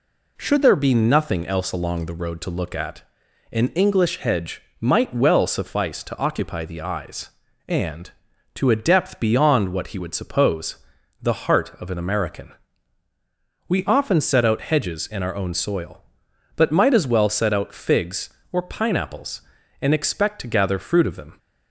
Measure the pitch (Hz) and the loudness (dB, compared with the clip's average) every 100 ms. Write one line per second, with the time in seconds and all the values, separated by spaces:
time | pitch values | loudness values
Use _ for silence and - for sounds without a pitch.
0 | _ _ _ - - 285 277 170 135 120 | _ _ _ -12 0 4 6 6 4 4
1 | 110 147 151 87 85 95 - 90 87 85 | 6 4 2 -2 0 -2 -2 -2 -2 -2
2 | 82 85 85 85 - 87 87 80 78 - | -4 -4 -6 -4 -6 -6 -6 -6 -8 -10
3 | _ _ _ _ _ 113 123 - 202 196 | _ _ _ _ _ -2 0 2 2 4
4 | 175 - 127 90 85 - _ _ 117 185 | 0 0 -2 -2 -4 -12 _ _ 2 2
5 | 254 120 139 165 90 - 92 104 90 - | 2 2 4 4 2 -2 -4 -2 -4 -6
6 | - - 139 - - 85 82 82 85 80 | -12 -4 -4 -4 -6 -6 -8 -8 -6 -8
7 | 69 - - _ _ _ - 170 87 76 | -8 -14 -16 _ _ _ -6 -4 -2 -6
8 | 87 _ _ _ _ - 131 110 160 185 | -16 _ _ _ _ -2 2 2 4 2
9 | - - 110 120 151 127 95 90 - 95 | 2 -4 0 4 4 4 2 -2 -6 -8
10 | 85 - - - 135 80 - - _ _ | -8 -8 -4 2 2 0 -8 -14 _ _
11 | _ _ 117 110 - 135 80 - 92 87 | _ _ -4 -2 0 0 0 -12 -8 -6
12 | 87 104 85 - 67 - _ _ _ _ | -2 -2 -2 -6 -18 -20 _ _ _ _
13 | _ _ _ _ _ _ _ 190 190 254 | _ _ _ _ _ _ _ -2 2 0
14 | 269 165 - 127 113 107 - 156 98 80 | 2 0 2 2 2 0 0 -2 -2 -8
15 | - 107 92 90 92 85 - 98 82 - | -8 -4 -4 -2 -4 -4 -4 -6 -8 -16
16 | _ _ _ _ _ - 160 160 247 240 | _ _ _ _ _ 0 2 4 4 4
17 | 135 113 104 - 110 101 101 - - 131 | 4 2 2 2 0 0 -2 -8 0 0
18 | 85 - - _ _ 180 180 - 226 147 | 0 -10 -12 _ _ -6 -6 -4 -2 -2
19 | 76 - - - _ _ _ _ 139 151 | -4 -10 -12 -14 _ _ _ _ 0 0
20 | - - 202 - 117 107 95 95 - 175 | -2 -2 -2 -2 -2 0 2 0 2 2
21 | 120 82 76 - _ _ _ | 2 -4 -14 -20 _ _ _